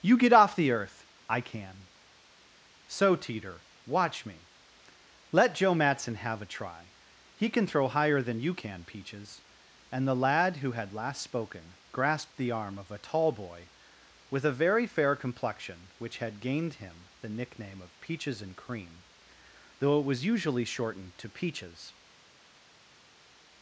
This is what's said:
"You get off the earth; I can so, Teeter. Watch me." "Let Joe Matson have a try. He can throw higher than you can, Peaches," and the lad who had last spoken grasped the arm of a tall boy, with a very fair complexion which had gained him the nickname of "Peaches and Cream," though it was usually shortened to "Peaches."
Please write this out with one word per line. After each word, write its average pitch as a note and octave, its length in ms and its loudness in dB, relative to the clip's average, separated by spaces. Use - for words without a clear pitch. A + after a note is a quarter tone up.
"You A#3 140 8
get A#3+ 160 8
off G#3+ 220 10
the D3 160 4
earth; G#2+ 340 -4
I A#2 120 2
can F#2+ 460 -12
so, F#3+ 280 4
Teeter. G#2 500 -8
Watch E3 400 -2
me." F2+ 220 -14
"Let G3 220 6
Joe F#3 220 2
Matson C#3 400 2
have A2 260 -6
a G#2 40 -10
try. F2 480 -12
He A3 140 0
can A3 180 2
throw C#3 200 2
higher D3 320 2
than A#2+ 200 -2
you E3 160 -2
can, F#2+ 280 -10
Peaches," G2+ 600 -14
and C3 160 0
the C3 80 2
lad D3+ 420 4
who C3+ 140 -4
had A2 200 -6
last A#2 300 -8
spoken F#2+ 540 -8
grasped D3 460 -2
the B2 120 -2
arm G#2 300 -6
of G2 100 -16
a G#2 80 -10
tall D#3+ 340 0
boy, F2 380 -12
with C3+ 120 -2
a D3 80 4
very F#3 360 2
fair C#3+ 320 0
complexion G2+ 800 -6
which A#2 220 -10
had G#2+ 200 -6
gained D3 360 -4
him F2 340 -18
the A2+ 100 -10
nickname G#2 520 -10
of F2+ 180 -20
"Peaches B2 420 -6
and F#2+ 140 -12
Cream," F2 480 -12
though C#3+ 200 4
it C#3+ 60 0
was C3+ 180 0
usually D#3+ 400 2
shortened G2 540 -6
to - 100 -14
"Peaches." G2 680 -8